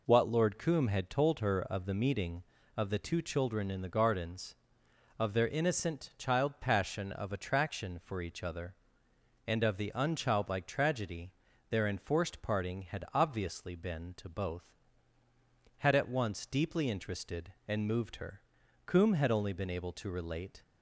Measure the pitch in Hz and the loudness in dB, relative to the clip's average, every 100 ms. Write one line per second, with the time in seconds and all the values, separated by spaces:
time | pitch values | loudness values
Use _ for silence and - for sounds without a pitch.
0 | - 120 98 117 110 - - 170 123 98 | 8 8 8 4 4 4 0 2 4 2
1 | 92 - 156 147 104 95 - 95 92 98 | 0 2 2 2 0 0 -2 -4 -2 0
2 | 127 117 87 87 - _ _ - 101 104 | 0 0 -2 -6 -14 _ _ -6 -2 -2
3 | - 170 160 143 131 107 98 95 92 107 | 0 -2 0 -2 0 0 -2 -4 -2 2
4 | 113 95 85 90 - - _ _ _ _ | 2 2 -4 -10 -14 -18 _ _ _ _
5 | _ - 110 107 113 151 175 165 170 147 | _ -4 0 2 2 2 0 0 -4 -6
6 | - - - 127 143 - 131 107 95 - | -12 -10 0 2 2 -2 2 2 2 -4
7 | 98 - 98 101 - 135 151 - 92 87 | -6 -6 -6 -6 0 0 0 -4 -6 -8
8 | - 92 87 - 90 82 87 - _ _ | -6 -6 -6 -6 -6 -6 -8 -12 _ _
9 | _ _ _ _ - 110 110 98 104 - | _ _ _ _ -2 2 2 0 -4 0
10 | 147 160 - 104 101 92 - - 147 131 | -2 0 2 0 0 -4 -4 -2 0 0
11 | 92 85 87 _ _ _ _ 113 104 98 | -6 -8 -10 _ _ _ _ 0 2 -2
12 | - 151 175 - - 101 90 92 92 98 | 0 0 0 -6 -2 -2 -2 -6 -6 -8
13 | - 135 160 113 98 - 95 87 90 80 | -4 0 0 0 -4 -6 -10 -8 -6 -6
14 | 85 87 90 80 85 85 - _ _ _ | -8 -12 -10 -4 -4 -4 -12 _ _ _
15 | _ _ _ _ _ _ _ _ 143 135 | _ _ _ _ _ _ _ _ 4 4
16 | 104 127 113 101 - 135 165 170 139 98 | 2 0 0 -2 -2 0 0 0 0 -2
17 | - 90 - 85 85 - - 107 107 117 | -4 -8 -6 -8 -8 -16 -4 -2 2 0
18 | 110 - 87 101 _ _ _ _ - 175 | -2 -8 -12 -12 _ _ _ _ 2 6
19 | 220 175 135 107 104 90 92 90 90 - | 6 4 4 4 2 -2 -2 -2 -4 -6
20 | 101 90 82 82 92 - _ _ | -6 -4 -4 -6 -8 -14 _ _